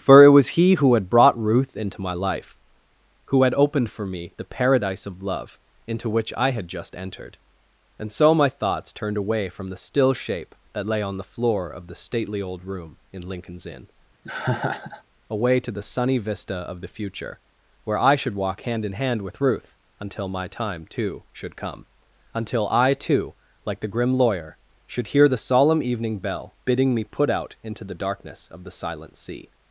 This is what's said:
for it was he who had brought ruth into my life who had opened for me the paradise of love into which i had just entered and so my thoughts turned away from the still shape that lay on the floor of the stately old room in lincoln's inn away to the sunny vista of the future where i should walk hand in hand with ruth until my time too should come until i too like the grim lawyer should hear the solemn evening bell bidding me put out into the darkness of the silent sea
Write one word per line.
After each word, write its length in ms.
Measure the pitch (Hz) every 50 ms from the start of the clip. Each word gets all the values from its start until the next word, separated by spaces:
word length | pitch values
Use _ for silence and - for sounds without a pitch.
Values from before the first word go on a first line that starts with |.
for 220 | - - 135 139 143
it 60 | 143
was 280 | 143 143 131 - -
he 160 | 165 175 185 190
who 220 | - 143 131 120
had 160 | 113 95 92
brought 260 | 120 117 123 139 -
ruth 400 | 117 110 107 113 123 135 - -
into 240 | - 107 98 - -
my 140 | 95 92 90
life 420 | 87 95 95 85 - - - - _ _ _ _ _ _ _ _ _ _ _ _ _ _
who 180 | - - 131 131
had 100 | 127 127
opened 380 | 139 143 143 - 139 123 110
for 160 | - - 104
me 240 | 98 92 87 87 85 _
the 180 | - 101 _ -
paradise 520 | - 123 127 135 123 101 98 95 - -
of 160 | 104 90 90
love 380 | 95 98 90 69 58 - - _ _ _ _ _ _
into 240 | - 113 117 - 117
which 240 | 107 113 110 - -
i 140 | - 123 135
had 180 | 127 113 90
just 280 | 85 - 87 85 - -
entered 420 | 80 92 95 - - 58 - - _ _ _ _ _ _ _ _ _ _ _ _ -
and 120 | 107 110
so 220 | - - 151 156 160
my 160 | 160 143 135
thoughts 420 | - _ 110 98 90 80 - -
turned 240 | - - 110 104 104
away 320 | 104 98 101 110 110 101
from 200 | 90 - - 98
the 100 | 92 95
still 360 | - - - - 143 135 131 131
shape 420 | - - - 101 87 78 _ - _ _ _
that 160 | - 107 98
lay 160 | 104 110 107 104
on 140 | 98 95
the 80 | 95 95
floor 440 | - - - 120 120 110 98 90 78
of 200 | - 87 90 87
the 80 | 85
stately 440 | - - - - 117 113 - 107 101
old 220 | 98 92 92 90 90
room 320 | 95 98 92 85 80 - _ _ _
in 160 | - 95 87
lincoln's 400 | 90 95 90 - - 87 87 -
inn 220 | 85 - 67 - _ _ _ _ _ _ _ _ - - - - - 120 - - - - - - - - - _ _ _ _ _ _
away 320 | 110 104 117 123 127 127
to 100 | - -
the 100 | 104 98
sunny 360 | 95 - - 127 123 131 135
vista 400 | 123 101 107 101 - - - 98
of 240 | 90 90 - 90 87
the 100 | 85 -
future 480 | - - 104 98 - - - 53 - _ _ _ _ _ _ _ _ _ _
where 120 | 110 107
i 180 | 87 110 131 147
should 200 | 139 - 117 101
walk 280 | 98 95 95 95 - -
hand 200 | 123 117 113 107
in 80 | 101
hand 300 | 98 101 135 131 123 110
with 180 | 98 92 - -
ruth 340 | 139 131 110 - - - _ _ _ _ _
until 300 | _ 104 101 - - 101
my 180 | 95 95 92 92
time 400 | 90 - - 117 104 90 82 82
too 380 | _ - - 110 98 78 - - _
should 240 | _ - - 87 -
come 300 | - - 90 67 53 - _ _ _ _ _ _ _ _ _ _
until 340 | 117 110 - - 117 107 -
i 220 | - 120 123 135
too 420 | 139 - - - 151 113 85 69 - _ _ _ _ _ _
like 160 | 107 101 -
the 80 | -
grim 280 | 107 98 117 120 127 131
lawyer 420 | 127 127 117 101 87 80 80 - _ _ _ _ _ _
should 220 | _ - - 113
hear 220 | - - 143 147 143
the 80 | 131
solemn 440 | 117 - - 131 127 139 156 160 160
evening 360 | 143 127 123 110 113 110 110
bell 380 | 98 92 98 92 78 67 - _ _ _
bidding 280 | 123 123 123 135 135 123
me 120 | 113 107
put 240 | _ - - 147 131
out 260 | 107 87 76 - - _ -
into 220 | 110 107 - 104
the 80 | 95 92
darkness 560 | 87 95 98 98 - - 78 71 - - -
of 140 | - 90 90
the 60 | 90
silent 440 | - - - 82 82 78 80 78 -
sea 360 | - - - 82 57 - _ _ _ _ _